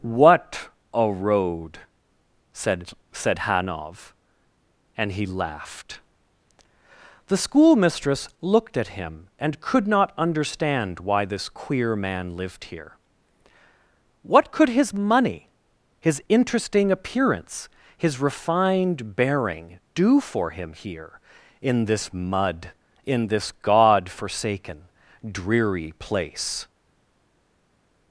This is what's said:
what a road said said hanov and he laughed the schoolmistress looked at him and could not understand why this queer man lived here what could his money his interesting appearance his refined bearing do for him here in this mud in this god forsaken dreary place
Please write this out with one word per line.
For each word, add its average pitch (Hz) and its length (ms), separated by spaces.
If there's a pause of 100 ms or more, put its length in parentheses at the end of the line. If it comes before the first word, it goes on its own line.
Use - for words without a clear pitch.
what 135 680 (260)
a 113 160
road 92 680 (720)
said 90 380 (200)
said - 300
hanov 90 760 (800)
and 104 140
he 98 160
laughed 90 720 (1300)
the 190 100
schoolmistress 208 880 (140)
looked 208 360
at - 220
him 82 380
and 151 240
could 226 260
not 202 300
understand 147 840
why 101 260
this 98 240
queer 117 480
man 92 400
lived 92 280
here 78 320 (1300)
what - 300
could 302 160
his 240 240
money 202 580 (480)
his 160 300
interesting 208 640
appearance 190 760 (280)
his 143 240
refined 170 960
bearing 98 640 (140)
do 247 260
for 85 300
him 85 240
here 80 440 (420)
in 120 260
this 107 260
mud 92 580 (320)
in 120 240
this 104 240
god 104 580
forsaken 95 760 (420)
dreary 95 680
place - 680 (1400)